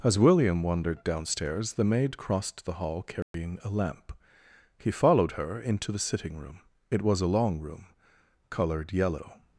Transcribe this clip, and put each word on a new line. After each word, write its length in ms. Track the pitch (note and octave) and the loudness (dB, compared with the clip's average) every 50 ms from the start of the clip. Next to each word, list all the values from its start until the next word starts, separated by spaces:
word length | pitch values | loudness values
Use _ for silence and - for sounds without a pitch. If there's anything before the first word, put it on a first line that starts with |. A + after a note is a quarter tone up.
| - | 2
As 140 | B2 G2 | 2 4
William 460 | G2+ A2 D#3 F#3 E3+ C3+ F#2+ E2+ E2+ E2+ | 8 8 8 8 6 4 4 2 2 0
wandered 400 | E2+ F2 E2+ D#2+ E2+ E2 - _ | 0 0 0 0 -2 -4 -2 _
downstairs, 680 | F2 E2 D#2+ D#2+ - - - E2 D2 D#2 G2 A2+ A2+ - | -4 -4 -4 -4 -6 -6 -4 -4 -4 -4 -4 -6 -4 -2
the 100 | - G#2 | 0 2
maid 340 | G#2 A2+ A#2+ C3+ C#3 C3 | 2 2 2 0 -2 -4
crossed 480 | - - - G2+ F#2 G#2 - - - - | -8 -4 -2 -2 -2 -2 -6 -12 -8 -10
the 140 | - E2+ E2+ | -8 -6 -4
hall 240 | F2+ D#2+ D#2+ F2 - | -6 -4 -4 -6 -8
carrying 560 | - - - F2 _ - E2+ E2 E2+ F2 - - | -8 -8 -8 -8 _ -8 -8 -6 -6 -8 -8 -8
a 60 | G#2 | -4
lamp. 420 | G2+ G#2 G2 E2 C#2 - _ - - - _ _ _ _ _ - - - _ _ _ _ | -2 0 -2 -2 -4 -8 _ -18 -18 -18 _ _ _ _ _ -20 -20 -20 _ _ _ _
He 100 | - A2+ | -4 -4
followed 440 | - - - D3+ F3 A#2+ F2 D#2+ - | 0 4 4 6 6 6 4 2 0
her 280 | - D2+ D#2+ G2 A#2 | -6 -8 -8 -8 -6
into 300 | A#2 B2+ G#2+ G2+ - - | -2 -2 -2 -2 -2 -4
the 80 | G#2 G2+ | -4 -4
sitting 380 | - - - G2+ - E2 D#2+ | -4 -4 -4 -4 -6 -8 -10
room. 240 | D#2 C#2+ C2+ D2+ F2+ _ _ _ _ _ _ | -10 -12 -14 -16 -18 _ _ _ _ _ _
It 140 | - G2+ F#2+ | -2 0 2
was 180 | G#2+ G2+ F2+ | 2 2 4
a 60 | F#2+ | 2
long 320 | F2 F#2 A2 A#2 G#2+ E2+ D#2 | 2 2 2 2 2 0 -2
room, 260 | D2+ D2+ D#2 - F#2+ - _ _ _ _ _ _ _ _ _ _ _ _ | -6 -10 -12 -14 -18 -20 _ _ _ _ _ _ _ _ _ _ _ _
coloured 440 | - - F2+ D#2+ D#2+ D#2 D#2 D#2 F2+ | -2 -2 0 0 0 -2 -4 -2 0
yellow. 480 | F2+ F#2+ F2+ E2 C#2+ - - - - _ _ _ | 0 2 0 0 -4 -8 -14 -18 -20 _ _ _